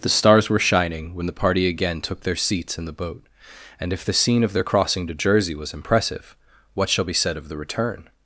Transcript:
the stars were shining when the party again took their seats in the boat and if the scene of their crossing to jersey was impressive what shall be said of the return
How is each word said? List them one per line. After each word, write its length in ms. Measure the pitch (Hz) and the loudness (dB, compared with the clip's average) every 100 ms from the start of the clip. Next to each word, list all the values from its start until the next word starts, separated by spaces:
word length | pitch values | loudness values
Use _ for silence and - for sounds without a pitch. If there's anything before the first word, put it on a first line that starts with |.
the 80 | - | 0
stars 400 | - 110 107 104 | 4 6 6 6
were 100 | 104 | 0
shining 540 | - 95 87 82 82 | 4 2 2 -6 -10
when 140 | 87 87 | -6 -6
the 60 | |
party 340 | - 98 92 92 | 0 2 4 2
again 340 | 82 90 82 | 0 -2 -4
took 200 | - 92 | -6 -6
their 140 | - | -4
seats 440 | 85 - 92 - - | -4 -2 -4 -4 -8
in 60 | |
the 60 | 82 | -8
boat 300 | 78 87 - _ _ - - - - | -8 -8 -8 _ _ -20 -20 -20 -8
and 140 | 90 | -6
if 100 | 90 | -4
the 140 | - 92 | -2 0
scene 260 | - 120 | 2 2
of 80 | 110 | 2
their 120 | 98 | 0
crossing 420 | - 101 92 95 | 2 2 2 -2
to 80 | 85 | -6
jersey 400 | 78 98 107 87 | -2 4 4 2
was 220 | 76 76 | -6 -10
impressive 600 | 76 - 113 - - - _ _ _ _ | -12 2 2 2 -8 -12 _ _ _ _
what 160 | - 95 | -4 -2
shall 160 | - | 0
be 80 | 90 | 0
said 240 | 87 92 78 | 0 -2 -4
of 120 | 73 | -8
the 80 | 76 | -10
return 520 | 76 - 117 95 82 _ | -6 -4 -4 -4 -16 _